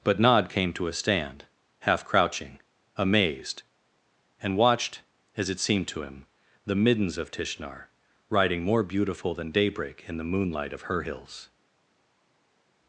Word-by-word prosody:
But 100 Hz, 0 st, +2 dB
Nod 115 Hz, -5 st, +6 dB
came 95 Hz, -4 st, 0 dB
to 90 Hz, 0 st, -4 dB
a 85 Hz, -, -4 dB
stand, 75 Hz, -8 st, -1 dB, 0.4 s
half -, -, +2 dB
crouching, -, -, +1 dB, 0.4 s
amazed, 95 Hz, -8 st, +2 dB, 0.8 s
and 95 Hz, -2 st, -2 dB
watched, 120 Hz, +1 st, +3 dB, 0.4 s
as 95 Hz, -2 st, -1 dB
it 95 Hz, -1 st, -4 dB
seemed 100 Hz, -3 st, +1 dB
to 80 Hz, -, -6 dB
him, 70 Hz, -1 st, -13 dB, 0.4 s
the 100 Hz, -, -1 dB
Middens 105 Hz, -5 st, +3 dB
of -, -, -6 dB
Tishnar -, -, -8 dB, 0.4 s
riding 90 Hz, -4 st, +3 dB
more 110 Hz, +5 st, +3 dB
beautiful 95 Hz, -3 st, -2 dB
than 80 Hz, -1 st, -7 dB
daybreak 100 Hz, +4 st, -1 dB
in 85 Hz, -, -7 dB
the 80 Hz, -, -6 dB
moonlight 85 Hz, -5 st, -2 dB
of -, -, -11 dB
her -, -, -2 dB
hills. -, -, -11 dB
95 Hz, 145 wpm, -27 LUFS, 85-105 Hz, 0.8 s, Nod